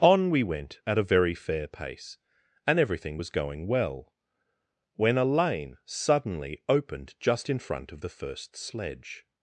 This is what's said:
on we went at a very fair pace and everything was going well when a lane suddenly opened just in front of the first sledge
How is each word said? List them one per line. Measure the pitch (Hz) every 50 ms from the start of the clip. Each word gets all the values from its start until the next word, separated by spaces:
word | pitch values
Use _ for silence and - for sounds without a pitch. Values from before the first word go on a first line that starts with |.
on | - 170 190 190 185 180
we | 160 139
went | 120 90 80 73 71 - - _ _
at | 110 107
a | 110 104
very | - 95 92 90 85 85
fair | - - - 82 78 76
pace | - - - 80 67 64 - - - - _ _ _ _ _ _ _ _ _ _
and | - 160 175
everything | 151 107 90 76 - 78 76
was | 80 87 -
going | - 82 73 71 71 76 85
well | 98 120 127 107 78 67 67 - _ _ _ _ _ _ _ _ _ _ _ _ _ _ _ _ _
when | _ - 107 113 123
a | 127 127
lane | 131 139 160 180 170 113 80 71 65 64 _ _
suddenly | - - - - - 147 147 - 107 90 78 71 69 76 - _ -
opened | 135 147 143 - - 69 69 69 - _
just | - 120 120 117 - -
in | 135 120
front | - - 78 65 69 -
of | 78 76
the | 80 87
first | - _ - 67 67 - - - _
sledge | - - - - 113 101 78 65 64 58 - - - _ _ _ _